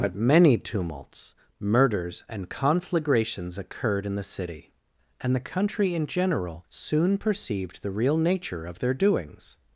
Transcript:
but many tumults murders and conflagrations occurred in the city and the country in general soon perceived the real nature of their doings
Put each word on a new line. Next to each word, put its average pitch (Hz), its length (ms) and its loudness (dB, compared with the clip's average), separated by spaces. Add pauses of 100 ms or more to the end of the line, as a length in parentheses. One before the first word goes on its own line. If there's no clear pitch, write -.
but 95 140 -2
many 131 420 6
tumults 85 760 -6 (240)
murders 104 680 2
and 101 220 -8
conflagrations 135 1080 0
occurred 98 480 -2
in 101 80 -2
the 101 80 -2
city 85 500 -8 (480)
and 127 140 2
the 131 40 0
country 190 540 0
in 160 140 -2
general 113 640 -2
soon 180 500 0
perceived 98 640 -2
the 101 80 -2
real 120 260 2
nature 165 480 0
of 87 140 -8
their 127 160 0
doings 131 640 0 (160)